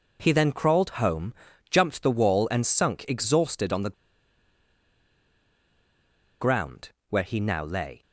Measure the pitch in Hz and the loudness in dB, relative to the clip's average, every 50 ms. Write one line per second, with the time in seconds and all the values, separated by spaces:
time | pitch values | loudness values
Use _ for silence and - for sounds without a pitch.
0 | _ _ _ _ - 165 151 156 156 147 135 - - 156 160 180 190 - - - | _ _ _ _ 0 2 4 4 2 2 0 0 2 2 4 4 2 0 -2 0
1 | 120 95 80 80 85 110 - - - - _ _ _ _ - 196 185 156 - - | 0 0 0 0 -6 -8 -10 -14 -20 -20 _ _ _ _ 2 2 2 2 -2 -2
2 | - 139 120 117 113 101 95 98 110 - 120 120 117 - - - 190 143 98 - | -2 0 2 4 4 4 4 2 2 0 0 -2 -2 -2 0 0 0 -2 -2 -6
3 | - - 135 113 - - 147 165 165 139 - - 104 90 95 95 101 104 - _ | -8 -8 -6 -6 -2 2 2 2 2 0 -2 -6 -4 -2 -2 -2 -4 -6 -8 _
4 | _ _ _ _ _ _ _ _ _ _ _ _ _ _ _ _ _ _ _ _ | _ _ _ _ _ _ _ _ _ _ _ _ _ _ _ _ _ _ _ _
5 | _ _ _ _ _ _ _ _ _ _ _ _ _ _ _ _ _ _ _ _ | _ _ _ _ _ _ _ _ _ _ _ _ _ _ _ _ _ _ _ _
6 | _ _ _ _ _ _ _ _ - 123 131 110 82 69 62 - - - _ _ | _ _ _ _ _ _ _ _ 0 0 0 0 -2 -6 -10 -18 -20 -20 _ _
7 | _ _ - 101 92 - 117 107 104 107 92 78 76 78 87 95 80 69 62 - | _ _ -2 -2 -2 -2 -4 -2 -2 -2 -2 -4 -4 -6 -6 -6 -6 -8 -12 -20
8 | _ _ | _ _